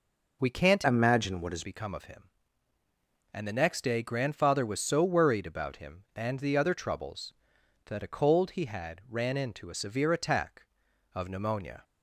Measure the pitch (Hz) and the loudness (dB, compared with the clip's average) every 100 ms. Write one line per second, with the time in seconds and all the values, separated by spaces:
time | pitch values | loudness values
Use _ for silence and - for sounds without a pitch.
0 | _ _ _ _ 127 - 180 196 139 120 | _ _ _ _ -2 2 4 4 4 4
1 | 117 120 98 92 85 85 98 - 107 78 | 6 6 2 -4 -4 -6 -8 -10 -8 -8
2 | - - _ _ _ _ _ _ _ _ | -12 -20 _ _ _ _ _ _ _ _
3 | _ _ _ - 104 113 165 - 131 117 | _ _ _ -8 -6 0 0 0 -2 -2
4 | 117 117 139 151 143 139 113 98 - 147 | -2 -2 -2 2 2 4 0 -2 0 2
5 | 185 170 160 110 90 80 73 - 73 82 | 4 4 4 4 -2 -6 -6 -8 -14 -14
6 | _ - 117 135 143 143 160 175 - 80 | _ -6 -6 -4 0 2 2 0 -2 -4
7 | 71 - - _ _ _ _ _ - 104 | -6 -12 -16 _ _ _ _ _ -10 -8
8 | 98 - 147 165 185 - 139 101 82 85 | -8 2 6 6 4 -4 -6 -6 -8 -12
9 | 123 113 123 135 131 - 87 80 104 120 | -8 -4 -2 -2 -4 -8 -10 -8 -4 0
10 | 151 165 - 123 71 - _ _ _ _ | 0 0 2 0 0 -12 _ _ _ _
11 | _ 92 92 95 107 107 76 60 _ _ | _ -8 -6 -4 -4 -4 -6 -16 _ _